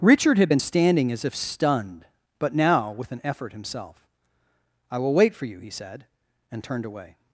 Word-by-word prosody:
Richard 275 - +6
had 195 -3 +5
been 150 -4 +3
standing 170 -3 +2
as 115 +3 -8
if 135 - -4
stunned, 110 - -2 0.4
but 150 - -2
now 155 -8 +3
with 125 +4 -11
an 120 - -10
effort 140 -6 -7
himself. 105 -1 -12 0.8
'I 125 - -5
will 135 +2 -1
wait 215 +3 +5
for 135 - -9
you,' 100 -7 -11
he 105 - -17
said, - - -13 0.4
and 110 -2 -11
turned 120 -4 -6
away. 105 -3 -14
130 Hz, 190 wpm, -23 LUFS, 110-160 Hz, 0.8 s, Richard